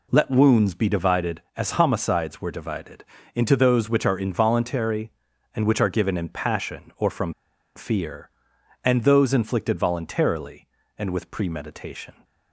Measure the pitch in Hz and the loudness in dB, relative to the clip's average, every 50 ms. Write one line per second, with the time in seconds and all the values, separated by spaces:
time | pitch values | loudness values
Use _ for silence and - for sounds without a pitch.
0 | _ _ - 147 147 - 131 123 143 143 127 110 107 98 87 _ 113 101 98 95 | _ _ 2 2 2 4 4 6 6 6 6 6 4 2 0 _ 0 0 0 2
1 | 87 92 90 90 85 85 85 - _ _ _ - 107 - - - 170 143 120 104 | 2 2 2 2 0 -4 -6 -8 _ _ _ -8 -6 -4 0 0 2 2 2 -2
2 | - - 95 85 82 78 - - 101 87 80 87 78 80 76 73 - - - - | 0 -2 0 0 -2 -4 -8 -8 -8 -8 -8 -8 -8 -8 -10 -10 -12 -14 -20 -20
3 | - _ - - - _ _ 120 117 104 139 117 131 127 123 120 107 110 113 110 | -20 _ -20 -20 -20 _ _ -4 2 2 4 4 6 4 4 2 2 0 -2 0
4 | - 107 98 92 98 98 92 - 110 110 120 117 117 - - 123 113 113 110 107 | 0 0 -2 0 -4 -4 0 2 2 2 2 0 -2 -2 -4 -4 -2 -2 -4 -4
5 | 110 107 _ _ _ _ _ _ _ _ _ 110 107 104 113 - 117 101 - 110 | -6 -10 _ _ _ _ _ _ _ _ _ -2 0 0 2 2 0 2 2 0
6 | 101 98 90 87 82 82 _ - - 120 110 98 - - 80 78 - - _ _ | 0 0 0 -2 -4 -6 _ -6 -4 -2 -2 -2 -4 -8 -12 -14 -16 -20 _ _
7 | 107 98 - - 101 85 82 _ _ _ _ _ _ _ _ - - - 113 101 | -2 -2 -2 -2 -6 -6 -6 _ _ _ _ _ _ _ _ -20 -4 -2 -2 -2
8 | 85 76 71 73 73 _ _ _ _ _ _ _ _ _ _ _ _ 131 123 123 | -2 -4 -10 -14 -18 _ _ _ _ _ _ _ _ _ _ _ _ 2 2 4
9 | 110 139 143 139 143 117 131 127 110 - - 113 - - 104 82 98 90 87 85 | 4 4 4 6 4 4 2 0 0 0 -4 -4 -2 -2 -2 0 0 -2 -2 -4
10 | 82 - - - 160 117 85 78 71 71 71 - _ _ _ _ _ _ _ - | -6 -6 -2 -2 0 0 0 -2 -6 -12 -14 -18 _ _ _ _ _ _ _ -8
11 | 107 95 90 92 - _ - - 104 87 82 78 73 76 - - - - 71 - | -6 -4 -4 -4 -6 _ -6 -4 -4 -4 -4 -6 -8 -10 -14 -12 -14 -12 -12 -14
12 | - - _ _ _ _ _ _ _ _ | -16 -18 _ _ _ _ _ _ _ _